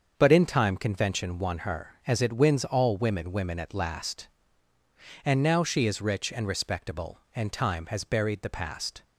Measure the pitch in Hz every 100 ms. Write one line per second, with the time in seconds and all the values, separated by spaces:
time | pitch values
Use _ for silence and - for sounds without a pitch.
0 | _ _ 139 165 170 139 107 95 110 98
1 | 101 - 90 87 92 87 104 80 - _
2 | - 117 120 117 151 143 - 131 127 98
3 | 117 98 87 98 90 85 80 98 85 -
4 | - - - _ _ _ _ _ _ _
5 | - - 143 135 147 170 165 - 113 98
6 | 104 98 - - 101 90 - 92 - 78
7 | 82 - _ - 107 - 117 85 82 107
8 | - 113 107 104 110 - 80 - - -
9 | _